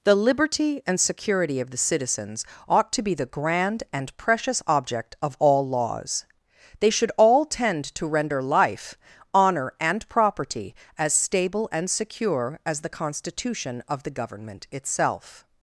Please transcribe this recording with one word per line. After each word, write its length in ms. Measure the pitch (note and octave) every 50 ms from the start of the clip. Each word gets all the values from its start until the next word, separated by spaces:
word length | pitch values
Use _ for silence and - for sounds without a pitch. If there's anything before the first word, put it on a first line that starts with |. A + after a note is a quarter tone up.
| _
The 120 | G#3 G3+
liberty 640 | G3+ G#3+ A#3+ C4+ B3 D#4 D4+ - - D4+ D4+ D4 C#4 _
and 120 | - F#3 F3
security 600 | - - E3+ - - A3 G3+ F#3 F3 D3+ C#3 C3
of 100 | B2 B2+
the 80 | C3
citizens 680 | B2 - - E3+ D3+ C3 A#2+ - - G#2 G2+ G#2+ A2 - - - - -
ought 240 | - E3+ G3+ G#3+ - -
to 100 | - G#3+
be 100 | G3+ F3
the 140 | C#3+ C3+
grand 560 | - - D3 C#3+ D#3+ E3+ F3 F#3 G3 A3 A3+ - _ -
and 220 | F3 F3+ - _
precious 460 | - - - A3+ A3 - B3+ B3 - -
object 500 | - D#3 C#3+ B2+ - B2 A2+ - _ - _
of 160 | - D3 B2+ _
all 280 | D3+ C#3+ C#3 C#3 C#3
laws; 580 | C3 C3 B2 A#2+ A2 G#2+ A2 - - - - - _ _ _ _ _ _ _ - - - -
they 100 | - G#3+
should 220 | G#3+ - A#3 G#3 -
all 280 | - A3 A3 A#3+ C#4 D#4
tend 400 | D4+ - - B3 A3 F3+ D3+ C#3 - _
to 120 | - F3+
render 340 | D#3 D#3 D3+ D3+ D3+ D3 C3+
life, 560 | C3 C3 D3+ F3+ F#3+ B2 G2+ - - - - _ _ - - - - _
honor 420 | - G3 G3 F#3+ F#3 D3+ C3 B2+ _ _
and 280 | D#3+ D#3+ F3 A3 - _
property 640 | - A#3 A3 G3+ - - C#3+ - - A#2+ G2+ - _ - - - _
as 160 | - D#3 D3+ -
stable 560 | - - - - F#3 F3+ F#3 F#3 G#3 A3 -
and 180 | - D#3+ F3 F3+
secure 680 | - - A3 _ - - A3+ G#3 D#3+ B2+ A#2+ A#2+ D#3 - _
as 160 | E3 D#3 D3
the 80 | -
constitution 960 | E3 - - E3+ D3 D3+ - - F3 - - - B3 A3+ - - C#3 B2 B2 - -
of 140 | D3+ C3+ -
the 60 | D#3
government 580 | C#3 C3+ A#2 - G#2+ G2+ A2 A2 G2 F#2+ - _
itself. 760 | - C3+ _ - - - D#3+ C3 G#2 F2+ - - - - _ _ _ _ _